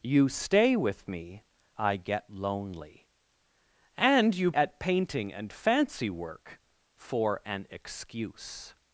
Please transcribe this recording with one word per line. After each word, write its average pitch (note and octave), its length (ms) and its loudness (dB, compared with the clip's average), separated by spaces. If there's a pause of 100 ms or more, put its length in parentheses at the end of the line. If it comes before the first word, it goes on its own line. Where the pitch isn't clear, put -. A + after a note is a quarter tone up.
You C#3 260 6
stay A3 460 4
with B2 320 -2
me F2+ 360 -10 (340)
I G2+ 200 0
get G2+ 320 -4
lonely; G2 800 -6 (880)
and A#3 380 4
you F3+ 180 2
at - 260 0
painting D3+ 540 -2
and G#2 200 -10
fancy A3+ 580 0
work E2+ 500 -12 (340)
for A2 500 -2
an G2 260 -6
excuse. - 1040 -12 (180)